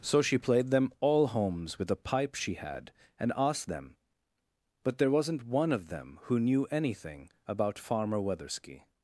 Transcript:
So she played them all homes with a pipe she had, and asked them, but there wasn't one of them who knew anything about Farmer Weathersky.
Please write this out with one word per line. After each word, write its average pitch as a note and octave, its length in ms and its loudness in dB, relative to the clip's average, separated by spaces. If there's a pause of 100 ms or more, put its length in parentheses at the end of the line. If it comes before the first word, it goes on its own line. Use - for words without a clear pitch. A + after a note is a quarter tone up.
So D3 200 4
she C3+ 160 2
played B2+ 340 4
them C3 280 4
all D3 280 4
homes F#2+ 520 -2
with F#2 120 -2
a F#2+ 40 4
pipe C3+ 400 -2
she - 200 -4
had, C2 360 -10 (280)
and A#2+ 180 0
asked C#3 320 0
them, C2+ 300 -8 (840)
but C3 160 -2
there C3+ 120 4
wasn't D3 360 0
one D3 260 2
of F2+ 180 -2
them C#2 340 -10
who A#2+ 160 2
knew C3 320 2
anything G2+ 580 -6 (160)
about G#2 320 -2
Farmer G#2+ 400 -2
Weathersky. E2+ 680 -6 (200)